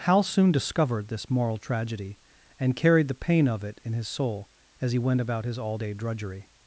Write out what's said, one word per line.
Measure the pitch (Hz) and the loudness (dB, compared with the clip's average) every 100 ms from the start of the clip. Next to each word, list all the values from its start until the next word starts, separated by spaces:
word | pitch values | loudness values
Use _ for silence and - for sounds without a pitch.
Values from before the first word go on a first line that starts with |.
Hal | - 190 | 4 2
soon | 196 - 190 | 4 4 6
discovered | 143 - - 143 113 104 | 4 0 0 0 0 -4
this | 110 - | -8 -2
moral | 127 117 110 | 0 0 -4
tragedy, | - 117 113 110 98 104 _ _ _ _ | -4 -4 -4 -6 -10 -12 _ _ _ _
and | 131 | -2
carried | 127 165 165 143 | 2 4 4 4
the | |
pain | 127 - 170 139 | -2 2 4 4
of | 110 | 0
it | 104 - | -6 -8
in | 113 | -4
his | 113 113 | -4 -4
soul | - 131 104 104 _ _ _ | -4 -4 -4 -10 _ _ _
as | 127 | -2
he | 123 | 0
went | 127 127 | 2 0
about | 117 113 | 0 -2
his | 117 117 | -4 -6
all | 110 | -6
day | 110 107 | -4 -6
drudgery. | 101 113 110 104 95 - _ | -4 -6 -4 -6 -10 -14 _